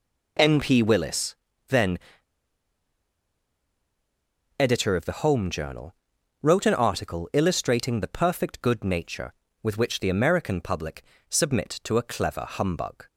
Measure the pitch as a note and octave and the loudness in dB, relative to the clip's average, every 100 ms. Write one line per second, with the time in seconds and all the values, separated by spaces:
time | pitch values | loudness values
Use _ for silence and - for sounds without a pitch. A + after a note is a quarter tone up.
0 | _ _ _ - D3+ D3+ - B2+ G#2+ G#2 | _ _ _ 2 4 4 4 4 6 2
1 | C#2+ - - - _ _ _ C3 G2 F2 | 2 -6 -8 -12 _ _ _ 2 2 -2
2 | - _ _ _ _ _ _ _ _ _ | -8 _ _ _ _ _ _ _ _ _
3 | _ _ _ _ _ _ _ _ _ _ | _ _ _ _ _ _ _ _ _ _
4 | _ _ _ _ _ - C3+ A#2+ G#2+ F2+ | _ _ _ _ _ -2 2 2 2 0
5 | - - D#3 C3+ F2+ E2 C#2+ B1 C#2 _ | -2 -2 2 2 0 -4 -8 -10 -14 _
6 | _ _ _ _ D3 F#3+ A3 F#3+ A#2 - | _ _ _ _ 2 4 4 2 2 0
7 | - E2+ E2+ C#3+ D#3 - - A#2+ - A#2 | -6 -8 -2 0 2 0 0 -2 0 -4
8 | F#2 - F3 - F3+ - B2 A#2 F#2+ F2 | -4 0 0 0 -6 -2 -2 0 -2 -2
9 | - - B1 _ _ _ A2 G#2 A#2+ - | -4 -12 -12 _ _ _ -6 -2 -2 0
10 | G2 F#2 C3+ F3 - F2+ - F2 D#2 - | 0 2 2 0 -2 -6 -4 -6 -6 -12
11 | _ _ _ - D#3 B2 - - - A2+ | _ _ _ -2 2 0 -2 -12 -2 -2
12 | - - E2 - - - G2 D#2+ G1+ - | -2 -4 -4 -4 -10 -4 -4 -2 -6 -10
13 | - | -20